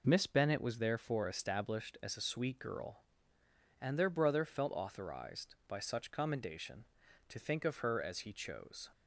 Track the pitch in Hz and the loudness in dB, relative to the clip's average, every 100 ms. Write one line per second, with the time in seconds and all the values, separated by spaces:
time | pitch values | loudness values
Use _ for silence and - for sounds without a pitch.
0 | 127 180 - 139 147 135 123 117 113 113 | 8 6 6 4 6 4 0 0 0 0
1 | - 113 92 - - 98 104 110 - - | 0 0 2 -2 -2 -2 0 -2 -4 -10
2 | 98 - - 120 123 127 120 - - - | -8 -4 -4 -2 -2 -2 -6 -4 -6 -10
3 | _ _ _ _ _ _ _ _ 131 143 | _ _ _ _ _ _ _ _ -2 2
4 | 190 165 151 147 156 - 135 - 95 - | 2 6 6 6 0 0 0 0 -4 -6
5 | 90 65 60 - - - - 101 - 117 | -6 -6 -8 -10 -14 -18 -8 -6 -2 -4
6 | - - 156 139 98 80 - - - _ | -4 -2 -2 -2 -4 -8 -10 -12 -18 _
7 | - - _ - - 151 160 - 120 113 | -20 -20 _ -10 -2 0 0 0 2 2
8 | 78 92 107 - - 62 - - - _ | 0 -4 -8 -8 -8 -8 -12 -14 -16 _